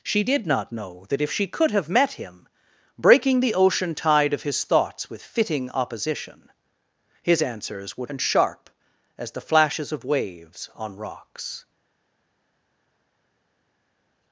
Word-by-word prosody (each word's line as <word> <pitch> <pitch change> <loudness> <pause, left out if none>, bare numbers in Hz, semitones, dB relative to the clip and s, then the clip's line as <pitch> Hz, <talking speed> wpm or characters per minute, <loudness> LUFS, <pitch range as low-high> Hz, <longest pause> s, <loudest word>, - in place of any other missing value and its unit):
She 210 0 +1
did 255 -4 0
not 145 -5 0
know 95 -5 -10
that 140 - -1
if 150 - -1
she 200 - 0
could 315 - +1
have 200 -7 0
met 270 +8 +4
him, - - -13 0.5
breaking 270 - +6
the 250 -3 +2
ocean 185 -2 +2
tide 150 -2 +3
of - - -3
his 145 -2 -1
thoughts - - 0
with - - -12
fitting 155 - -2
opposition, 125 +3 -5 0.7
his 170 -2 +3
answers 105 -7 -5
would 125 +1 -7
and 135 -2 -8
sharp - - +1 0.5
as - - -8
the - - -7
flashes 155 -1 +2
of 145 - -6
waves 90 - -4
on 110 -3 -9
rocks. 105 0 -10
150 Hz, 140 wpm, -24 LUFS, 125-190 Hz, 0.7 s, breaking